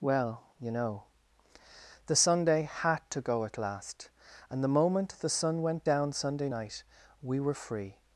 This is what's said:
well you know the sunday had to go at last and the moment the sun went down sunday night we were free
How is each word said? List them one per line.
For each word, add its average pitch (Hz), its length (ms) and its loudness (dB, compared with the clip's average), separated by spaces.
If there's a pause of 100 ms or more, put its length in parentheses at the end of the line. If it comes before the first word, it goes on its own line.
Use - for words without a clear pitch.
well 131 580 -2
you 117 120 -6
know 113 320 -4 (1040)
the 156 80 2
sunday 165 480 4
had 160 380 0 (100)
to 139 100 -4
go 117 240 2
at 107 140 -8
last 101 500 -8 (400)
and 131 140 -2
the 135 40 2
moment 180 520 2
the 160 100 -2
sun 160 320 0
went 160 240 -2
down 143 300 2
sunday 143 360 -4
night 113 360 -6 (400)
we 131 180 -2
were 143 140 0
free 101 420 -8 (180)